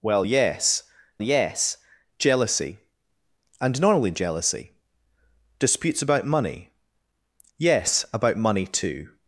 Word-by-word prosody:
"Well, 100 -3 +1
yes 130 +7 +2 0.4
yes, 140 +7 0 0.4
jealousy. 130 -4 +1 0.8
And 130 +1 -1
not 205 +5 +5
only 110 - +2
jealousy." 85 -1 -2 0.9
"Disputes 160 -2 +1
about 145 -1 +1
money?" 150 +1 -3 0.9
"Yes, - - +3
about - - 0
money, 110 -4 0
too." - - -4
125 Hz, 95 wpm, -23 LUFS, 100-145 Hz, 0.9 s, not